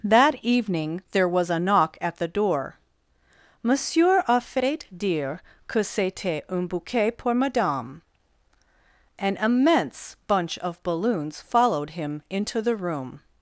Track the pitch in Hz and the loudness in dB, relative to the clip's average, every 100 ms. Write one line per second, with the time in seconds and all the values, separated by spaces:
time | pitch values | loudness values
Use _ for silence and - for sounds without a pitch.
0 | 202 220 285 269 233 247 208 170 156 175 | 6 6 6 2 0 0 0 -2 -2 -6
1 | _ 196 180 180 175 165 180 202 160 - | _ 0 2 2 0 0 2 2 2 -2
2 | 175 - 170 202 208 147 131 - _ _ | -6 -4 -4 0 0 0 -4 -14 _ _
3 | _ _ _ _ _ _ 226 277 - 320 | _ _ _ _ _ _ -2 0 0 2
4 | 349 381 - 240 - 262 254 311 - 175 | 4 4 4 0 0 -2 -2 -4 -10 -6
5 | 196 156 139 165 - _ - 226 196 - | -2 0 -2 -6 -14 _ -4 -2 -2 -2
6 | 185 - 190 151 - 185 180 180 - 247 | -2 -2 -4 -4 -4 -4 -2 -6 -4 0
7 | 214 233 247 240 277 254 180 139 120 147 | 0 0 -2 0 0 0 0 -2 -6 -14
8 | _ _ _ _ _ _ _ _ _ _ | _ _ _ _ _ _ _ _ _ _
9 | _ - 196 196 220 247 285 311 143 - | _ -4 -4 0 0 4 4 4 0 -8
10 | - - - 196 170 - 175 170 180 165 | -20 -20 -2 0 0 -6 -6 -6 -4 -2
11 | 220 202 151 - - 233 240 151 147 160 | 0 -2 -4 -10 -2 2 2 2 -4 -6
12 | 147 147 _ 196 202 233 220 220 180 151 | -6 -6 _ -6 -4 -2 -2 -2 -4 -4
13 | 127 143 _ _ | -8 -12 _ _